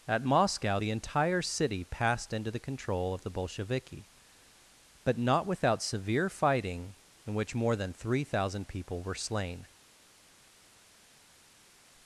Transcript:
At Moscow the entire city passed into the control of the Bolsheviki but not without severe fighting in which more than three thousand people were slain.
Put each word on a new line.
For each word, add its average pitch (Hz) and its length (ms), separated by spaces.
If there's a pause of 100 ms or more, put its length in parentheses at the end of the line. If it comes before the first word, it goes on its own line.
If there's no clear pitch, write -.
At 113 180
Moscow 131 540
the 107 140
entire 156 520
city 107 420
passed - 480
into 107 200
the 113 80
control 92 540
of 92 80
the 104 80
Bolsheviki 98 760 (1000)
but 120 140
not 127 280
without 143 360
severe 113 460
fighting 101 680 (320)
in 104 80
which 107 220
more 117 220
than 92 160
three 127 320
thousand 98 420
people 90 360
were 92 120
slain. 92 520 (2500)